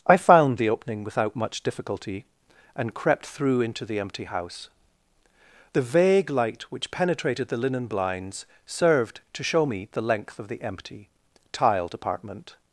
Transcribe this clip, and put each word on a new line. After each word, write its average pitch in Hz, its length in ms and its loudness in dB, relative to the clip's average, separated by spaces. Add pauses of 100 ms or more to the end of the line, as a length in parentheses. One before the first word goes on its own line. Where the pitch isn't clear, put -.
I 185 100 8
found 151 400 8
the 110 120 2
opening 107 340 -4
without 107 320 -2
much - 280 -6
difficulty 101 640 -6 (500)
and 113 180 -6
crept - 320 0
through 135 360 0
into 113 240 -4
the 104 140 -4
empty 98 260 -8
house. 90 440 -10 (1040)
The 151 80 2
vague 175 480 4
light 117 420 -2
which - 200 -10
penetrated 147 580 -2
the 123 80 -4
linen 123 300 -2
blinds 95 580 -4 (200)
served 147 560 0 (120)
to 147 100 -10
show 160 220 0
me 107 280 -6
the 117 80 -4
length 110 380 -2
of 107 80 -12
the 113 160 -10
empty, 104 440 -12 (440)
tiled 98 420 0
apartment. 101 600 -8 (180)